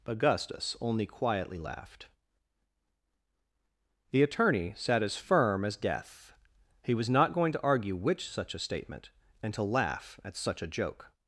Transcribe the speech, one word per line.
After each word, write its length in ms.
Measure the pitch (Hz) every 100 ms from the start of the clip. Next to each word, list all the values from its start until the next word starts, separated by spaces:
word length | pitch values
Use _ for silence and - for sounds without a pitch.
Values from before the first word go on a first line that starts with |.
Augustus 680 | - 110 143 101 - - - -
only 240 | 117 113
quietly 520 | 101 - 123 101 90 90
laughed. 500 | 78 - - - - _ _ _ _ _ _ _ _ _ _ _ _ _ _ _ _ _ _ _ _
The 120 | 131
attorney 500 | 143 - 226 110 85 104
sat 260 | - 117
as 140 | 104 -
firm 480 | - 180 113 95
as 120 | 101 -
death. 560 | 98 71 - - - - _ _ _ _
He 120 | -
was 140 | 117 117
not 240 | 127 165
going 200 | 170 165
to 80 | 151
argue 340 | 139 135 101
which 340 | 92 107 190 -
such 260 | - 90
a 40 | 98
statement 520 | - 85 - - - _ _ _
and 100 | 110
to 80 | 107
laugh 560 | 104 127 90 64 - -
at 120 | 101 -
such 260 | - -
a 40 | 87
joke. 440 | 98 90 - - _